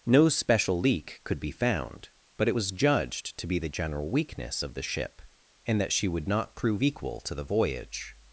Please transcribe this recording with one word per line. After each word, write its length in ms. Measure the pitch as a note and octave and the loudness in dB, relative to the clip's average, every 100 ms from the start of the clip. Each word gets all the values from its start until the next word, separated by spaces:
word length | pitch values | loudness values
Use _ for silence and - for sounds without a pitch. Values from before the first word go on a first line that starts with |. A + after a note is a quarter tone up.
No 240 | - C3 D#3+ | 6 6 8
special 500 | - - A2+ - F2 | 4 2 2 2 2
leak 420 | B2+ F2+ - - | 2 2 -4 -14
could 160 | - D2+ | -6 -4
be 120 | D2+ | -4
found, 580 | - B2 C3 - - - _ _ | -2 0 0 -4 -10 -20 _ _
but 120 | - A2 | 0 0
it 80 | |
was 180 | A2+ G2 | 2 -2
judged 680 | F#2+ C#3+ C3 C2 - - - | 2 2 4 0 -6 -10 -8
to 120 | E2+ | -2
be 100 | F2 | -2
the 100 | D#2 | -2
general 400 | - D#2+ D2 D2+ | -4 -2 -2 0
weakness 540 | B2+ D3+ - A#1+ - | -2 -2 -8 -8 -6
of 120 | D2 | -6
the 80 | C2 | -6
ship, 380 | - - B1+ - - _ _ _ - | -6 -6 -6 -10 -20 _ _ _ -2
and 140 | A2 | 0
that 100 | G2 | 0
she 160 | - G2 | 0 0
would 220 | E2 D#2 | 0 0
not 260 | G#2 - | -2 -2
prove 300 | - A#2 G#2 | -2 0 2
equal 360 | C#3 C#3 C2 A1+ | 0 0 -6 -6
to 120 | - | -6
the 80 | C#2 | -6
voyage. 720 | D2 G#2 F2+ B1+ - - - - - | 0 2 2 0 -8 -12 -12 -16 -20